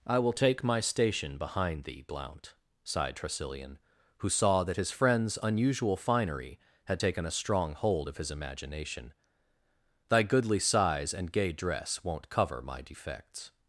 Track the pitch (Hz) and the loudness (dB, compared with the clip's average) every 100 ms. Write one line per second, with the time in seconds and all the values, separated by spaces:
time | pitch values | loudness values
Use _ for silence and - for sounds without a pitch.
0 | - 127 120 117 131 131 123 117 - - | 2 2 2 4 4 4 2 2 0 2
1 | 113 95 73 69 73 95 90 78 69 67 | 2 2 -6 -6 -4 0 0 -2 -6 -12
2 | 67 71 65 80 - _ _ _ - - | -8 -8 -8 -12 -18 _ _ _ -6 -2
3 | 69 62 76 - 69 67 67 69 _ _ | -2 -4 -8 -6 -6 -8 -10 -14 _ _
4 | _ _ 98 - 104 95 90 90 92 - | _ _ -2 4 6 6 4 -2 -2 2
5 | 131 117 110 - 110 110 127 135 113 95 | 4 4 2 -2 0 2 2 2 0 0
6 | - 120 101 69 64 - _ _ - 92 | 2 2 0 -4 -8 -16 _ _ -4 0
7 | 98 90 82 - - 101 80 76 110 87 | 0 0 -4 -4 0 0 0 0 0 0
8 | 71 - 76 76 69 67 69 76 76 - | -2 -6 -6 -6 -8 -8 -8 -8 -8 -10
9 | 60 _ _ _ _ _ _ _ _ _ | -12 _ _ _ _ _ _ _ _ _
10 | _ 113 107 131 113 101 - 110 92 71 | _ 4 6 4 4 2 4 4 4 2
11 | 73 98 87 104 98 80 87 73 - - | -2 -4 -2 0 0 -2 -2 -2 -4 -6
12 | 90 78 - - 87 64 65 64 67 - | -6 -6 -4 0 0 -2 -8 -10 -12 -12
13 | - 64 _ - - _ | -10 -10 _ -16 -16 _